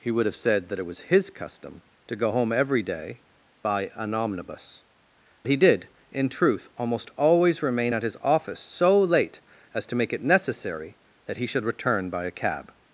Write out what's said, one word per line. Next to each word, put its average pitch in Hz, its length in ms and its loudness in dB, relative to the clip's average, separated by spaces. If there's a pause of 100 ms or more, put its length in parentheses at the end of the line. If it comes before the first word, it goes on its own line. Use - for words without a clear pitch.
He 120 80 -4
would 113 160 2
have 101 100 0
said 101 340 0
that 95 100 -4
it 92 60 -4
was 87 160 -10
his 185 280 2
custom 76 540 -14 (240)
to - 80 -6
go 107 160 0
home 117 200 0
every 131 300 0
day 90 400 -8 (400)
by 101 340 -2
an 110 200 -4
omnibus, 101 680 -6 (640)
he 139 80 2
did, 139 320 4 (240)
in 135 180 -2
truth, 127 480 0
almost 120 400 -4
always 170 460 4
remain 120 320 0
at 113 100 -2
his 113 200 -4
office 143 380 0
so 190 380 2
late 165 420 2 (340)
as 113 120 -4
to - 80 -6
make 120 200 0
it 113 80 -6
necessary 113 760 -2 (300)
that 98 100 -6
he 120 80 -4
should 120 200 -2
return 107 440 -2
by 87 160 -4
a 90 60 -4
cab. 80 420 -6 (200)